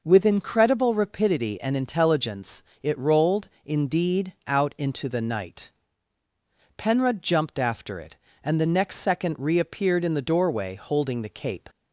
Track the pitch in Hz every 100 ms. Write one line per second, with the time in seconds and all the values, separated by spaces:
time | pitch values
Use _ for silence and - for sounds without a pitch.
0 | 160 185 208 202 - 226 226 247 247 214
1 | 202 - 208 156 113 104 131 139 131 165
2 | 165 156 123 101 95 - _ _ 143 123
3 | 139 156 165 202 - _ - 151 143 156
4 | 175 180 185 _ - 139 143 - 139 -
5 | 135 120 113 113 87 - - _ _ _
6 | _ _ _ _ _ _ _ - 214 240
7 | 254 214 - 170 156 - 123 113 - 92
8 | 78 - _ _ 147 160 160 175 196 -
9 | - 180 175 156 143 170 165 - 190 180
10 | 170 151 127 165 180 113 95 95 - 147
11 | 135 120 107 - 135 92 - _ _